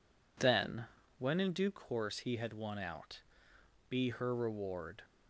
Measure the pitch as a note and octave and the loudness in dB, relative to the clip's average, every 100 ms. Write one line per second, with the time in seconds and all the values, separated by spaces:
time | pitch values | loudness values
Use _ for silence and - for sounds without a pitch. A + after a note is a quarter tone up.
0 | _ - - - C3 A2 - A2+ A#2 - | _ -20 -20 4 6 6 2 -4 -8 -16
1 | - - B2+ E3+ F#3+ E3 G3 - - A#2+ | -20 -4 0 2 0 2 0 -2 -4 -2
2 | G#2 - B2 A#2 A2+ G#2+ A2 G#2 F2+ D#2 | -2 -2 -2 -2 -2 -4 -4 -4 -4 -6
3 | - - - - - - - - - B2+ | -10 -16 -16 -20 -20 -20 -20 -20 -4 0
4 | B2+ A2+ B2 A#2+ A#2 G#2+ G2 F2+ E2 G2 | 0 0 0 2 0 0 -4 -4 -6 -12
5 | - - | -20 -20